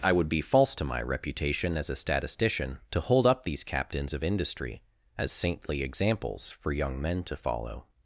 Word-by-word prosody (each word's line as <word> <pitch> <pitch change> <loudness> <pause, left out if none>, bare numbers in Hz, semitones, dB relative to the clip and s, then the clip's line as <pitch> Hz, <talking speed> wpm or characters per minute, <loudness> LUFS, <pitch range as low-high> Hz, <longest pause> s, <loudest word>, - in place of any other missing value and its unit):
I 95 - +5
would 85 -3 +3
be 80 -1 +1
false 135 - +5
to - - -3
my 65 -3 -3
reputation 70 +6 -2
as 75 - 0
a - - -3
statistician 65 0 0
to - - 0
hold 125 0 +5
up 130 0 +4
these 70 - -3
captains 70 +1 -4
of 75 - -5
industry 85 -11 -1 0.4
as - - +1
saintly 80 -5 +2
examples 95 +11 +1
for 75 - -6
young 70 -2 -3
men 85 +5 -3
to - - -5
follow. - - -6
75 Hz, 185 wpm, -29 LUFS, 65-90 Hz, 0.4 s, I